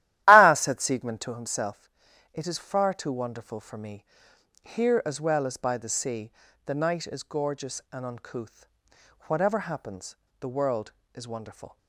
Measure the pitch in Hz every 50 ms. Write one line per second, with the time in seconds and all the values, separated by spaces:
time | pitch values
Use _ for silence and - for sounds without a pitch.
0 | _ _ _ _ _ - 208 214 196 170 151 - - 143 127 - - - 135 117
1 | - 120 113 107 - 127 117 120 117 - - - 110 101 101 _ _ _ _ _
2 | _ _ _ - _ _ _ 160 156 175 165 - - - - 196 196 190 185 -
3 | - 156 131 123 123 120 117 117 - - 113 107 - - - 107 107 107 104 101
4 | _ _ _ - - - _ _ _ _ _ _ _ - - - 233 240 240 -
5 | - 151 139 139 151 160 156 147 139 131 - - - 127 123 117 113 110 - -
6 | - 139 120 113 107 113 _ - - - _ _ _ - 139 147 156 165 170 170
7 | - - - 131 - _ - 151 143 143 143 - - 127 - - _ _ - 131
8 | 127 123 120 117 - - - 123 113 - _ - - _ _ _ _ _ _ _
9 | - - _ _ - - 156 156 185 208 208 208 180 170 160 135 - 117 98 90
10 | - - - _ _ _ _ _ - 131 123 139 143 139 123 110 104 - _ _
11 | _ _ _ 127 117 120 113 113 110 104 - - - 104 - _ _